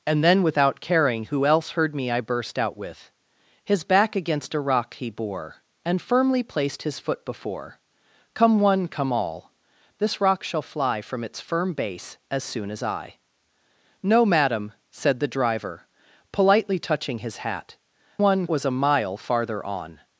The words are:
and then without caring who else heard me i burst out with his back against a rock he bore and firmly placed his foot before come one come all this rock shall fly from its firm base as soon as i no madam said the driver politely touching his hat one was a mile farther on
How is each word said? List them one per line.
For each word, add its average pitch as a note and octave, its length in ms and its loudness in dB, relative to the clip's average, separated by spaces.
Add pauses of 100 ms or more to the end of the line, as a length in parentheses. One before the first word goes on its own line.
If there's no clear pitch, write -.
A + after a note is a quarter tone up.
and D3+ 180 0
then F#3 200 6
without C#3+ 360 4
caring C3 460 0
who C3+ 200 0
else D#3 280 2
heard D#3 220 -2
me C3 160 -4
i A#2+ 120 0
burst A#2+ 360 -4
out A2 160 -2
with F#2+ 360 -12 (540)
his G3 200 0
back G#3 320 4
against D#3 380 -2
a D3+ 60 0
rock C3+ 340 0
he A#2+ 160 -6
bore G2 460 -8 (280)
and F3 160 0
firmly B3+ 420 0
placed C#3+ 400 -4
his D3 160 -4
foot - 280 -6
before F2+ 520 -10 (560)
come A3+ 260 4
one F#3+ 280 4
come C3+ 240 -2
all F2 400 -4 (460)
this G#3+ 220 -4
rock F#3+ 220 2
shall D#3 200 -4
fly B2 400 -2
from A#2+ 200 -6
its - 200 -10
firm E3+ 320 -2
base G#2 420 -6 (140)
as C#3 140 -4
soon G2+ 260 -6
as G#2 120 -8
i G2 360 -6 (840)
no A3 220 4
madam C3 480 2 (180)
said C3+ 300 0
the C#3 80 0
driver A2+ 580 -4 (460)
politely G3 460 4
touching C#3+ 400 -2
his A2 200 -8
hat - 380 -8 (440)
one G3 300 4
was D3+ 160 0
a C3+ 60 2
mile B2+ 460 0
farther A#2 460 -2
on E2+ 380 -8 (180)